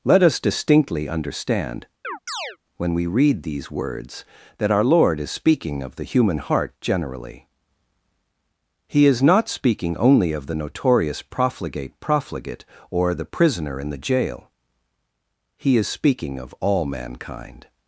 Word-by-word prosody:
Let 190 - +6
us 165 -8 +5
distinctly 135 - +2
understand, 75 -1 -4 0.9
when 85 0 -2
we 85 0 0
read 130 +11 +2
these 75 -4 -7
words, - - -7 0.3
that 105 - 0
our 105 +1 +4
Lord 130 - +4
is 75 - -5
speaking 80 - 0
of 65 0 -11
the - - -7
human 105 -11 +2
heart - - -1
generally. 65 -9 -5 1.4
He 145 0 +4
is 135 -3 +5
not 180 +11 +5
speaking 90 - -1
only 110 - +5
of 75 -3 -5
the 80 - -4
notorious 80 - 0
profligate 85 - -4
profligate, 150 -2 -3 0.3
or 90 0 +1
the - - -6
prisoner 80 - 0
in 75 - -6
the 75 - -6
jail. 130 - -2 1.1
He 135 -2 +2
is 110 - +1
speaking 125 - -1
of 65 0 -12
all 95 -3 +1
mankind. 60 -2 -10
85 Hz, 140 wpm, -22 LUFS, -, 1.4 s, Let